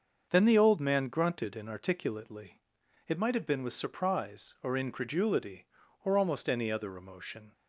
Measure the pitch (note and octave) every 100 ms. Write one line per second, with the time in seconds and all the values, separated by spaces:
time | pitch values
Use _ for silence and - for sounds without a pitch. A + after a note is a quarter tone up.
0 | _ _ _ F3+ A3 G#3+ A3 F#3+ C#3 C#3
1 | C3 D#3 E3+ E3+ G#2+ A2 G#2+ G#2+ - F3+
2 | C3 A2 A2 G#2+ G2 _ _ _ _ _
3 | - D#3+ A3+ A#3+ D#3 C3+ B2 - C3 -
4 | F#3 F3 G2+ G#2 - - C3 C3 C3 -
5 | A#2 D3+ A3 D#3 G#2 F#2 _ _ _ _
6 | G3 G3 F#3+ C#3 - A#2+ A2+ G#2+ G#2 F#2
7 | F#2 F#2 - A2+ G#2+ _